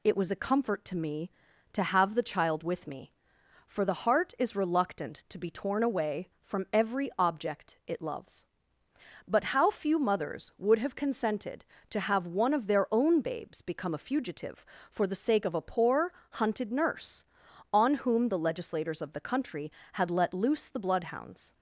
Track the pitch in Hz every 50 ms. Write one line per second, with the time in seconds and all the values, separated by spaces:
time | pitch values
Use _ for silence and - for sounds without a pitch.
0 | _ 220 202 196 190 165 190 - - - 262 285 262 - 202 - _ - 185 170
1 | 160 151 147 151 165 - _ _ _ _ _ _ _ _ - - 185 165 190 190
2 | 190 196 214 233 233 - - 175 165 165 156 156 160 165 180 - - 151 139 135
3 | - - _ _ _ _ _ _ _ _ _ - _ _ - - 196 185 175 -
4 | - 233 254 311 359 - - - 254 220 - 202 196 175 175 180 180 - - -
5 | 156 120 151 - - _ - 170 160 170 _ - - 196 196 214 226 240 202 180
6 | 151 151 143 151 185 _ _ _ _ _ - 190 185 _ - 214 226 220 240 269
7 | 277 - - - 180 170 165 156 - 160 147 _ - - - _ _ - 175 -
8 | 160 156 143 - - - - - - _ _ _ _ _ _ _ _ _ _ _
9 | - - - - - - 190 214 - - - 269 311 403 - - - 302 311 330
10 | 285 208 202 185 147 143 - - - - _ - 180 208 226 220 220 277 - -
11 | 294 277 262 - - 220 214 208 - - - - - _ - - _ _ - 208
12 | 180 180 202 196 175 175 170 196 226 262 302 285 214 190 208 202 196 - 214 226
13 | 277 320 339 311 - - 101 80 - - - - - - 175 - - 175 160 143
14 | - - 269 302 240 190 - - - - 65 - _ - - - - - _ -
15 | 208 185 190 - - - 220 214 - 180 160 160 - - - 233 226 240 254 294
16 | 330 359 _ - _ _ - - 220 214 214 - 254 202 233 277 320 - - -
17 | - - - - - _ _ _ - - - - - _ - 208 226 262 294 240
18 | - 254 226 233 240 233 196 175 156 165 160 180 175 - - 156 156 160 156 -
19 | 160 147 - - _ - 247 269 254 - - 151 147 151 _ - - - - -
20 | 185 175 175 180 180 - - 185 202 269 302 - - - _ 262 185 185 185 180
21 | 175 - - - - - - - - - _ _